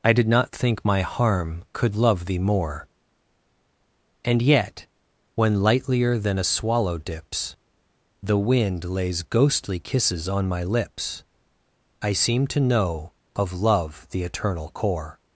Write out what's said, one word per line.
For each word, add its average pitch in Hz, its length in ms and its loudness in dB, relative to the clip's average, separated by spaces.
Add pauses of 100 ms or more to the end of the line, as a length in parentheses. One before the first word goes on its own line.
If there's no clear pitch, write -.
I 113 100 6
did 113 140 4
not 117 240 2
think 120 320 -2
my 98 180 2
harm 90 600 0 (100)
could 104 220 -2
love 107 300 2
thee 90 140 -2
more, 90 480 -2 (1400)
And 120 160 2
yet, 123 460 2 (480)
when 107 260 2
lightlier 120 560 2
than 101 200 0
a 95 60 -2
swallow 107 540 -2
dips, - 580 -8 (680)
The 104 160 0
wind 101 460 0
lays 92 400 -4
ghostly 113 560 0
kisses 87 480 -2
on 98 200 0
my 90 160 -2
lips - 600 -6 (760)
I 104 120 0
seem 120 340 0
to 147 120 -2
know 98 540 0 (220)
of 95 180 0
love 92 580 0
the 92 120 -4
eternal 87 460 -4
core. 80 520 -4 (140)